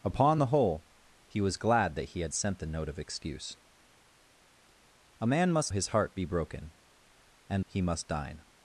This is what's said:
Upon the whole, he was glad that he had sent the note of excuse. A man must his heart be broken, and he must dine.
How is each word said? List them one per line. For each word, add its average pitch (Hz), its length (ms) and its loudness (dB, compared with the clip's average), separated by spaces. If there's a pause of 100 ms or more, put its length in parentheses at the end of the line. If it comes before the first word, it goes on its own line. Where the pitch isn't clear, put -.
Upon 147 380 4
the 139 80 4
whole, 113 380 2 (420)
he 107 140 -2
was 98 160 2
glad 107 380 2
that 73 160 -6
he 90 100 -6
had 80 120 -4
sent 98 260 -4
the - 80 -8
note 80 220 -4
of 73 100 -10
excuse. - 580 -10 (1600)
A 113 60 0
man 170 260 4
must 156 200 0
his 98 200 -2
heart 104 260 0
be 95 100 -2
broken, 80 480 -4 (760)
and 98 180 -2
he 98 160 -2
must 85 260 -2
dine. 76 340 -6 (220)